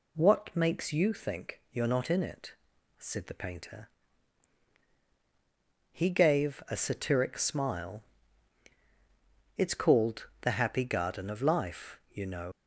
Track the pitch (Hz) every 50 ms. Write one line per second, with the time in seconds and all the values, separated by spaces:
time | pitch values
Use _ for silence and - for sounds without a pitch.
0 | _ _ _ 156 160 190 208 - - - - 170 165 165 - - - - 147 151
1 | 180 220 208 - - - 90 82 - - - _ _ _ - 120 120 117 123 127
2 | 123 - 170 190 165 85 - - - - - _ _ _ _ _ _ _ _ _
3 | - - - 104 87 - - _ - 92 90 82 - - - 104 117 _ _ _
4 | _ _ _ _ _ _ _ _ _ _ _ _ _ _ _ _ _ _ _ _
5 | _ _ _ _ _ _ _ _ _ _ _ _ _ _ _ _ _ _ _ -
6 | 165 190 180 - 180 156 143 143 147 147 139 - - - - - - - 147 -
7 | - - 143 127 131 135 - - - - - 147 139 135 98 87 85 90 98 110
8 | - _ _ _ _ _ _ _ _ _ _ _ _ - _ _ _ _ _ _
9 | _ _ _ _ _ _ _ _ _ _ _ - 190 180 - - - 170 139 117
10 | 110 113 110 - - - _ _ - 131 107 98 123 113 - 131 127 123 113 92
11 | 87 90 - - 92 98 107 107 131 151 170 170 101 87 - - - - - -
12 | _ _ - - 98 95 92 87 87 90 - _ _